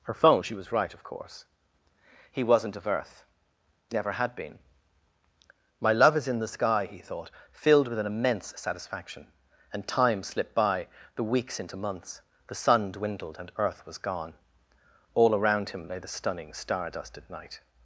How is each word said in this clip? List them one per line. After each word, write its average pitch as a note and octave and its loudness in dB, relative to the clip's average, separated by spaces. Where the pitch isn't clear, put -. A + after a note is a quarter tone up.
her - -6
phone - 8
She - -8
was G2 -10
right, G2+ 0
of - -20
course. - -14
He C3+ -4
wasn't A2+ 4
of F#2+ -6
earth. F#2 -4
Never G2+ -2
had B2 -4
been. D#2+ -12
My A2 2
love C3+ 6
is C3 -2
in A#2+ -2
the A2 -2
sky, A2 0
he F#2 -16
thought, E2+ -10
filled D3 6
with A#2 -4
an G#2 -2
immense A2 -2
satisfaction. - -10
And G#2 -8
time A#2 2
slipped - -4
by, G2 0
the B2 -4
weeks A#2+ -2
into F#2+ -10
months; F#2+ -8
the - -10
sun A2 2
dwindled G2 -6
and F2+ -14
earth G2+ -2
was D#2+ -12
gone. E2+ -6
All A#2 6
around G#2 2
him F2 -12
lay F#2 -8
the - -14
stunning E2+ -6
star F2+ -4
dusted D2+ -12
night. D#2+ -14